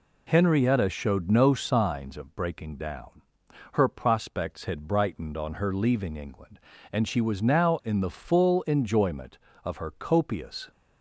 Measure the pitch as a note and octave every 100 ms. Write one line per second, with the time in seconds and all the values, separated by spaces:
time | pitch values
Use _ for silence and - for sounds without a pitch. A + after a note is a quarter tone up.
0 | _ _ - D#3+ F3 D3+ B2 C3+ - -
1 | G#2+ G2 E2+ A2 C3+ C3+ - B2 G2 C#2+
2 | C#2 C#2+ C#2 - F2 E2 D#2+ C#2+ D#2 C#2
3 | A1 - _ _ _ - - - C3 -
4 | B2 A2 - - E2+ - - D#2+ D2+ G2+
5 | G#2 - D#2+ D#2 D2+ D#2+ G2+ F#2+ A#2 A#2
6 | F#2 D2+ C#2+ - - - - - - G#2
7 | G#2+ B2 A2+ G2+ A#2 D#3 F3 E3 A2+ G#2
8 | F#2+ - - F3 F3+ F3+ - D3 A2+ A2
9 | F#2+ C#2+ C2 - _ _ E2+ E2 D#2+ -
10 | - E3 - F#2 C#2 - - _ _ _